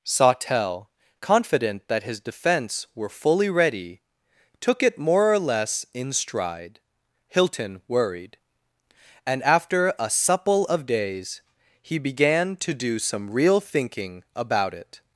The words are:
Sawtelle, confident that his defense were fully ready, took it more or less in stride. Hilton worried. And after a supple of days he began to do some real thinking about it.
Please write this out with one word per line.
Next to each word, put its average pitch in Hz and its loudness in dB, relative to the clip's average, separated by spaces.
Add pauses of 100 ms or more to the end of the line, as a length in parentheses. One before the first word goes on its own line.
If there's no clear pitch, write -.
Sawtelle, 110 0 (300)
confident 120 0
that 110 -2
his 113 -8
defense 143 -4
were 107 -6
fully 190 2
ready, 117 -2 (580)
took - 0
it 247 2
more 185 4
or 208 4
less 117 -2
in 127 -6
stride. 87 -6 (480)
Hilton 110 -2
worried. 104 -2 (880)
And 131 -2
after 180 2
a 110 -2
supple 196 2
of 156 -2
days 98 -4 (400)
he 160 -6
began 147 2
to 175 -6
do 120 -2
some 101 -6
real 170 4
thinking 101 -6 (120)
about 107 0
it. - -18 (160)